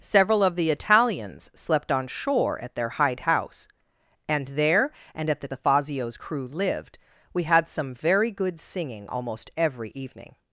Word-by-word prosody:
Several 205 Hz, +1 st, +5 dB
of 185 Hz, -2 st, +3 dB
the 165 Hz, -3 st, +1 dB
Italians 205 Hz, -, +2 dB
slept 150 Hz, -1 st, +1 dB
on 130 Hz, -1 st, 0 dB
shore 275 Hz, -, 0 dB
at 125 Hz, +1 st, -11 dB
their 115 Hz, -1 st, -4 dB
hide 140 Hz, -4 st, +2 dB
house; -, -, 0 dB, 0.6 s
and 150 Hz, -3 st, -1 dB
there, 155 Hz, -, +3 dB, 0.2 s
and 155 Hz, 0 st, -4 dB
at 150 Hz, -, -1 dB
the 140 Hz, -, -7 dB
the 135 Hz, -, -7 dB
Fazio's 140 Hz, -2 st, 0 dB
crew 140 Hz, -5 st, -7 dB
lived, 185 Hz, +8 st, -4 dB, 0.3 s
we 175 Hz, -1 st, -1 dB
had 165 Hz, 0 st, +4 dB
some 135 Hz, -6 st, 0 dB
very 195 Hz, -, +2 dB
good 185 Hz, -4 st, -4 dB
singing 125 Hz, -, -1 dB
almost 120 Hz, -3 st, -6 dB
every 130 Hz, -9 st, -2 dB
evening. 135 Hz, -2 st, -13 dB
150 Hz, 165 wpm, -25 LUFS, 130-180 Hz, 0.6 s, Several